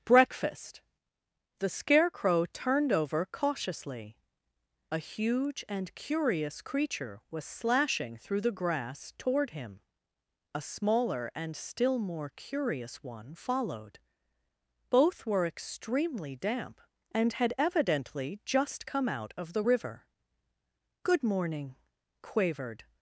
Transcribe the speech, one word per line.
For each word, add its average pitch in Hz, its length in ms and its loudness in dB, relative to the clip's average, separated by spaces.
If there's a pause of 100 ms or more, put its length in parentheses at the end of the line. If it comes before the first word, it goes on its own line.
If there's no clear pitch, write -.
"Breakfast!" - 760 6 (760)
The 196 100 0
Scarecrow 214 760 4
turned 277 460 0
over 160 360 2
cautiously. 131 880 -4 (760)
A 160 60 -2
huge 240 720 -2
and 190 260 -4
curious 208 680 -2
creature 135 580 -4 (100)
was 160 140 -6
slashing 233 760 -2
through 202 240 -2
the 233 100 0
grass 156 680 -4
toward 269 340 0
him. 113 300 -10 (760)
A 160 60 -2
smaller 202 760 0
and 160 200 -6
still 254 440 0
more 165 300 -4
curious 214 760 -6
one 123 320 -10
followed. 160 640 -4 (920)
Both 285 360 6
were 196 200 2
extremely 220 920 -4
damp 180 440 -4 (320)
and 226 220 2
had 240 240 0
evidently 180 880 0
just - 400 0
come 269 240 0
out 117 260 -4
of 170 180 -8
the 214 100 0
river. 208 460 0 (960)
"Good 359 200 4
morning!" 165 520 0 (460)
quavered 147 680 -2 (140)